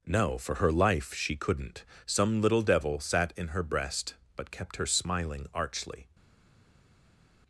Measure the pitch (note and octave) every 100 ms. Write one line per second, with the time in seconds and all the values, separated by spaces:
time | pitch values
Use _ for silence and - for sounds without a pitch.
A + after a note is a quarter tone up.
0 | - G2+ F2+ B1+ - D2 F2+ D#2+ G2+ D#2+
1 | - - - D2 - D2 B1 - - -
2 | - - G#2 A2 G#2+ A2+ G#2 E2+ D2+ D2
3 | - F2 E2+ - E2 F2+ D#2 D2+ C2+ -
4 | - - _ - - - - - D#2 -
5 | E2+ F2+ E2 C#2+ C#2+ F2 D#2+ - - -
6 | - _ _ _ - _ _ _ _ _
7 | _ _ _ _